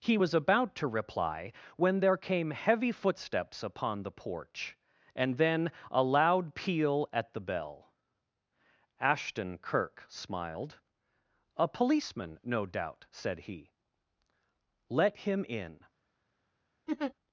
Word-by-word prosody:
He 230 -1 +4
was 185 -5 +3
about 190 - +4
to 150 - 0
reply 110 -4 -3 0.2
when 185 +3 +4
there 190 0 +6
came 180 -4 -1
heavy 230 - +3
footsteps 195 -3 -2
upon 100 -2 -4
the 100 - -8
porch - - -8 0.4
and 130 -1 +1
then 160 0 +3 0.2
a 130 - +5
loud 155 +4 +5
peal 150 -5 +1
at 115 0 -2
the 110 - -6
bell. 95 - -6 1.1
Ashton 90 -1 +1
Kirk - - -2
smiled. 85 -3 -8 0.8
"A 165 - +4
policeman, 245 - 0
no 120 -4 0
doubt," 90 - -6
said - - -5
he. - - -13 1.2
"Let 205 0 +4
him 195 -1 +1
in." 90 -10 -8
160 Hz, 115 wpm, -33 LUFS, 115-190 Hz, 1.2 s, there